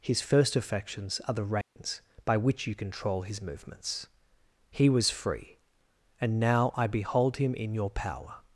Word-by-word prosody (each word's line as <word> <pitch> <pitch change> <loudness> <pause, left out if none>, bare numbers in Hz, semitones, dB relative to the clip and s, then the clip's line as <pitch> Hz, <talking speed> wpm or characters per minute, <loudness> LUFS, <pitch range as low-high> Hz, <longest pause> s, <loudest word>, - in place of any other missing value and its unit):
His 125 -3 +2
first 140 -1 +5
affections 105 -4 -3
are 130 - -1
the 110 - -2
reins 105 0 -4 0.2
by 115 - +4
which 135 +5 +1
you 110 - -3
control 100 -2 -4
his 100 +2 -7
movements; 85 -8 -7 0.6
he 140 0 +6
was 120 -6 +5
free, - - -6 0.6
and 110 -2 +1
now 120 +2 +4
I 120 -2 +2
behold 120 +4 +1
him 135 -2 +1
in 110 -3 -5
your 100 -2 -2
power. - - -7
110 Hz, 160 wpm, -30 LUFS, 105-125 Hz, 0.6 s, he